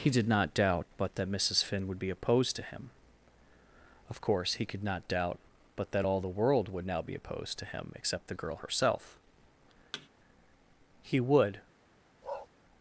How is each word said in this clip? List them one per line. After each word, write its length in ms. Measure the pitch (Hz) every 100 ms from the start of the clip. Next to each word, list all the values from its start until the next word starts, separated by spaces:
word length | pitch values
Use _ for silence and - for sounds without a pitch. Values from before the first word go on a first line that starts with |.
He 80 | 156
did 180 | 123 113
not 280 | 107 87
doubt 320 | - 98 87 - -
but 160 | 95
that 160 | - 95
Missus 320 | 98 - 98
Finn 240 | - 101
would 140 | 95 92
be 100 | 95
opposed 460 | 90 - 123 123
to 80 | -
him. 260 | - - 127 - - _ - _ - - - - - - -
Of 100 | -
course 360 | - 98 87
he 100 | -
could 180 | 113 98
not 240 | 104 90 -
doubt 300 | 90 87 - - _ _
but 160 | - 101
that 160 | 101 95
all 160 | 95
the 180 | 92 92
world 320 | 120 139 98
would 160 | 92 90
now 140 | 82
be 120 | -
opposed 460 | - - - - -
to 60 | -
him, 260 | - 50 50
except 340 | - - -
the 40 |
girl 260 | - 80 76
herself. 500 | - - 127 - - - _ _ - _ - - - - - _ _ _ _ _ _ _ _ _
He 180 | - 139
would 420 | 123 143 104 101 - _ _ _ _ _ - - - _ _ _